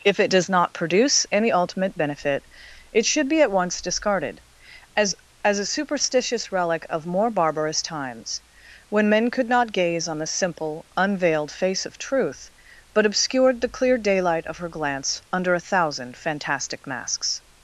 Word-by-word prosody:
If 200 -1 +4
it 205 - +3
does 185 -3 +4
not 180 -2 +2
produce 190 - +4
any 210 +4 +3
ultimate 190 +2 0
benefit, 145 -2 -2 0.5
it 225 0 +4
should 300 +2 +3
be 315 0 +3
at 280 - +5
once 180 -2 0
discarded 185 +2 -2 0.6
as 210 -4 +3 0.3
as 205 -1 +3
a 200 - -2
superstitious 255 -5 -1
relic 170 -3 -1
of 165 0 -5
more 195 +7 +1
barbarous 155 -5 0
times, 135 -8 -7 0.5
when 210 0 +2
men 220 +3 +4
could 255 -1 -2
not 245 -3 +3
gaze 170 -3 0
on 155 -1 -6
the 160 - -5
simple, 160 -4 -3
unveiled 175 -6 +1
face 185 0 -1
of - - -12
truth, 270 -2 -3 0.4
but 215 0 +4
obscured 260 +4 +4
the 250 - 0
clear 255 +2 +2
daylight 185 -6 +1
of 160 +1 -9
her 175 -1 -7
glance 145 -5 -3
under 180 -1 +1
a 175 - -1
thousand 145 -10 -1
fantastic 150 -4 -4
masks. - - -2
185 Hz, 165 wpm, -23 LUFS, 160-215 Hz, 0.6 s, at